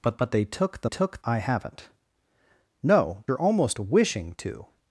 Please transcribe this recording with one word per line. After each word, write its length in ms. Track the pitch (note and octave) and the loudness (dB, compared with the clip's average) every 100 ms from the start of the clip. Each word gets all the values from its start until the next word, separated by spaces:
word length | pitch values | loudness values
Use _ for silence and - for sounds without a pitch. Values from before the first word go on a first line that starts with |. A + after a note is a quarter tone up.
"But 160 | A#2+ A2+ | -2 -2
but 160 | A#2+ | 0
they 140 | G#2+ | 0
took 360 | G#2 - F#3+ - | 0 -2 -4 -2
the 100 | |
took; 360 | A2+ - F#3+ - | -6 -2 -2 -2
I 120 | - A#2 | -2 -2
haven't." 520 | G2+ A#2+ - - - _ _ _ _ _ _ _ _ _ | 0 -2 -4 -16 -20 _ _ _ _ _ _ _ _ _
"No, 440 | C3+ G3 D#2 G2 - | 4 4 4 -4 -4
you're 140 | B2+ | 0
almost 380 | F3+ G#3+ B2 - | 2 2 0 -2
wishing 540 | G2+ F#3+ A#3 - E2 | 2 4 4 -2 -8
to!" 340 | E2+ F#2 - - _ _ | -10 -10 -10 -16 _ _